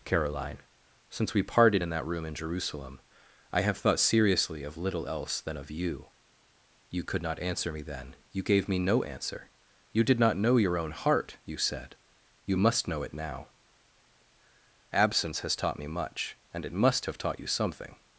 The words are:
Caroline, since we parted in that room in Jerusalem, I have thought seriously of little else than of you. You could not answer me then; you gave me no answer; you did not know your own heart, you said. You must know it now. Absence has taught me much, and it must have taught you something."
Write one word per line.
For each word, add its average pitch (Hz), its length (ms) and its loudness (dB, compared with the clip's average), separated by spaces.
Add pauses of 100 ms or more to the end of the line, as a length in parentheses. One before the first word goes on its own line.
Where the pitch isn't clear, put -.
Caroline, 73 520 0 (520)
since - 240 -4
we 101 100 2
parted 104 400 4
in 85 80 -4
that 80 160 -2
room 82 200 -4
in 78 80 -6
Jerusalem, 73 680 -6 (500)
I 92 100 2
have 98 160 2
thought 101 220 2
seriously 95 640 4
of 76 140 -8
little 87 300 -2
else 76 340 -4
than 76 160 -6
of 73 140 -10
you. 80 360 -2 (840)
You 87 140 -2
could - 180 -2
not 80 180 -2
answer 87 340 -2
me 78 80 -6
then; 73 340 -10 (160)
you 95 100 -2
gave 98 280 4
me 92 100 2
no 95 240 2
answer; - 460 -8 (420)
you 113 120 4
did 120 160 4
not 110 180 4
know 117 180 4
your 92 220 4
own 80 140 -2
heart, - 520 0
you 78 140 -8
said. - 400 -4 (480)
You 98 100 2
must 101 320 2
know 78 160 -2
it - 100 -8
now. 73 340 -8 (1500)
Absence 98 480 0
has 80 120 -2
taught - 240 -2
me 73 100 -6
much, - 500 -6 (160)
and 85 100 -6
it 71 80 -8
must 117 340 2
have - 120 -6
taught - 240 -4
you - 60 -10
something." - 500 -4 (220)